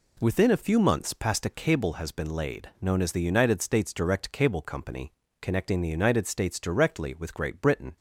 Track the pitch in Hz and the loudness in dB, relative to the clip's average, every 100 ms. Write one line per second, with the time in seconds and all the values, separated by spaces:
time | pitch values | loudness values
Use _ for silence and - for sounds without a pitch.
0 | _ _ 113 - 240 196 - 226 175 78 | _ _ 0 4 4 4 2 4 4 2
1 | - - 113 101 104 - - 156 95 - | -2 -4 -2 -2 -4 -4 0 2 0 -4
2 | 80 - 78 80 73 58 - _ 92 95 | -8 -6 -6 -4 -4 -8 -16 _ 0 2
3 | 87 90 87 101 123 101 - 113 101 - | 0 0 2 4 4 2 2 0 0 -2
4 | 85 95 - - 139 87 - 67 - 64 | 0 0 -2 -2 0 0 -6 -10 -8 -10
5 | 65 _ _ _ - 92 - 92 85 80 | -10 _ _ _ -4 -4 0 -2 0 2
6 | 107 117 92 - 90 - 85 92 160 - | 2 2 -2 -4 -4 -4 -4 0 0 0
7 | 76 69 82 - 73 - 143 139 - - | -8 -6 -10 -4 -6 0 0 0 -6 -12